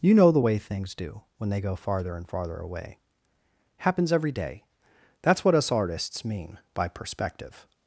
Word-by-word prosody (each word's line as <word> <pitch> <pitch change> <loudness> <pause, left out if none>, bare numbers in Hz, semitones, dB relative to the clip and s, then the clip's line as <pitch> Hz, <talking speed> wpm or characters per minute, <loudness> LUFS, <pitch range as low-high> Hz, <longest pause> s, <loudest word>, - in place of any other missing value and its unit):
You 200 +5 +9
know 180 -5 +10
the 150 -3 +5
way 110 -4 +3
things 100 -3 -7
do 110 0 -10 0.2
when 105 -2 -3
they 100 0 -1
go 100 -2 -3
farther 90 -1 -4
and 85 +1 -10
farther 85 -1 -6
away. - - -10 0.8
Happens 180 -2 +2
every 155 -3 +2
day; 140 - -6 0.6
that's 180 +3 +4
what 185 -4 +7
us 145 -5 +3
artists 90 -7 -1
mean 105 -7 -7 0.2
by - - 0
perspective. - - -8
105 Hz, 175 wpm, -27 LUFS, -, 0.8 s, know